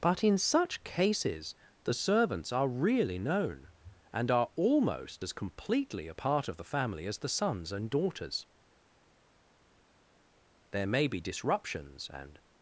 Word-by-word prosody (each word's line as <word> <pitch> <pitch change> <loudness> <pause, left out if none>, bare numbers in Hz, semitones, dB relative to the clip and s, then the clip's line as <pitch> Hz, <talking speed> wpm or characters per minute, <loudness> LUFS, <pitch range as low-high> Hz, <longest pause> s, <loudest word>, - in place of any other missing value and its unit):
But 175 +4 +3
in 205 -2 +6
such 325 - +3
cases 130 - 0 0.3
the - - +1
servants 205 - +2
are 130 +3 +2
really 135 - +2
known, 170 - -1 0.4
and 120 +3 0
are 120 -1 +4
almost 260 - +2
as - - -3
completely 265 - -3
a 80 - -11
part 140 +1 +1
of - - -6
the - - -13
family 115 - -2
as 105 0 -4
the - - -5
sons 85 -1 -1
and 105 +3 -5
daughters. 165 +6 -1 2.2
There 100 -1 -2
may 140 +7 +4
be 95 -8 -4
disruptions 70 -3 -3
and 70 +2 -14
130 Hz, 140 wpm, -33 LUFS, -, 2.2 s, in